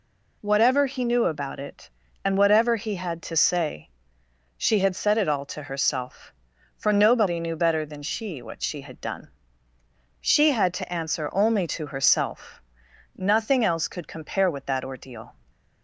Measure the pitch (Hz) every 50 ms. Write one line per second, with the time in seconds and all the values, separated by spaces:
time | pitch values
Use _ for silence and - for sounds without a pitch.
0 | _ _ _ _ _ _ _ _ - 202 208 208 220 247 254 285 285 254 - 262
1 | 247 233 240 247 226 175 151 170 139 135 139 139 143 - - - - - _ _
2 | _ _ _ _ _ 196 196 196 202 202 208 220 233 240 233 208 - 214 202 170
3 | 185 175 170 165 - - 165 - - - 180 180 165 151 147 156 156 _ _ _
4 | _ _ _ _ _ _ _ _ _ _ _ _ - - 226 202 185 196 185 -
5 | - 208 214 226 190 156 147 139 139 - - 156 143 - 135 139 - - - 127
6 | 127 131 - - - - _ _ _ _ _ _ _ _ _ _ - 214 208 202
7 | 208 214 240 226 214 175 170 170 165 165 165 156 170 165 160 156 156 147 151 147
8 | 147 - - - 226 208 165 127 113 110 - - - - - 143 - - 127 -
9 | - 117 95 80 76 - _ _ _ _ _ _ _ _ _ _ _ _ _ _
10 | _ _ _ _ - - - 294 294 311 262 233 196 180 - - - - 180 170
11 | 160 160 - - 156 - - 196 208 226 226 208 180 156 - - 156 143 - 135
12 | - - - 165 139 117 - - - - - - _ _ _ _ _ _ - -
13 | - _ _ - 185 190 208 226 220 - 269 254 240 185 165 165 - - - 180
14 | - - - 165 156 - - 196 196 180 147 139 _ - 135 131 - 135 131 127
15 | - 131 123 110 110 - - _ _ _ _ _ _ _ _ _